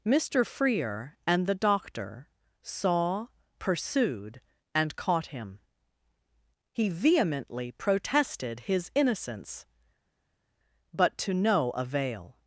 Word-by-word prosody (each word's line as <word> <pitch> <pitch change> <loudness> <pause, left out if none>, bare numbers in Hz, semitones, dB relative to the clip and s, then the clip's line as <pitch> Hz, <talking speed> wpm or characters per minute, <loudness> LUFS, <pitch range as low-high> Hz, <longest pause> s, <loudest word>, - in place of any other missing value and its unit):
Mister 260 +2 +3
Freer 150 - -1
and 175 +1 +4
the 200 - +2
Doctor 200 0 -1 0.4
saw, 180 +3 0 0.3
pursued, 130 - -1 0.3
and 155 -1 +1
caught 165 -3 0
him. 110 -8 -11 1.1
He 225 -2 0
vehemently 165 - +1
protested 195 - 0
his 185 +1 -1
innocence, 210 - -1 1.3
but - - +3
to 190 - -1
no 185 - +3
avail. 125 -7 -4
175 Hz, 90 wpm, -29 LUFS, 125-210 Hz, 1.3 s, and